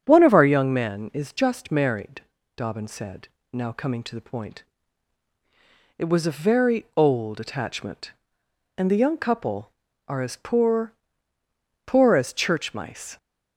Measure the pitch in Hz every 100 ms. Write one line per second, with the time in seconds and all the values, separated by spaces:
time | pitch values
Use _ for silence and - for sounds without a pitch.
0 | - 320 330 196 143 143 135 131 117 101
1 | 107 - 143 - 254 247 - 151 139 107
2 | - - _ _ _ - 117 110 107 -
3 | 104 92 - _ _ 123 120 113 139 117
4 | 113 117 - 123 98 - _ _ _ _
5 | _ _ _ _ _ _ _ _ _ -
6 | 165 170 160 143 175 247 247 233 - -
7 | 151 123 110 107 113 131 117 - 104 -
8 | - _ _ _ _ _ _ - 185 208
9 | 269 320 233 233 123 101 107 _ _ _
10 | - 135 127 - - 240 233 226 220 _
11 | _ _ _ _ _ _ _ _ - 262
12 | 254 160 131 - - 160 - 107 82 -
13 | - - _ _ _